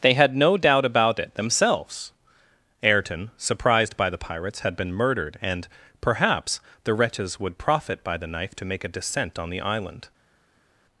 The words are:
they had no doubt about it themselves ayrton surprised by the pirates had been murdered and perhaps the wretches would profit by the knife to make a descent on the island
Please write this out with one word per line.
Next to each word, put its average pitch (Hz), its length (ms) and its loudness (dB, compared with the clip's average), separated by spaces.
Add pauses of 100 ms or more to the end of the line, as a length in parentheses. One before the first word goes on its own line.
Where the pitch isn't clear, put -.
they 127 140 6
had 135 200 6
no 156 220 6
doubt 143 260 4
about 113 360 4
it - 160 -8
themselves - 760 -2 (720)
ayrton 101 560 0
surprised 113 580 0
by 95 140 0
the 90 80 -6
pirates 87 440 -10
had 90 140 -4
been 90 180 -4
murdered 104 480 -2
and 90 260 -6 (340)
perhaps 143 580 0 (240)
the 110 120 0
wretches 110 440 -2
would 92 200 -6
profit - 440 -2
by 87 140 -4
the 85 120 -6
knife 85 280 -8
to 98 100 -10
make 92 200 -6
a 90 80 -8
descent - 440 -6
on 85 120 -6
the 90 100 -6
island 104 480 -6 (920)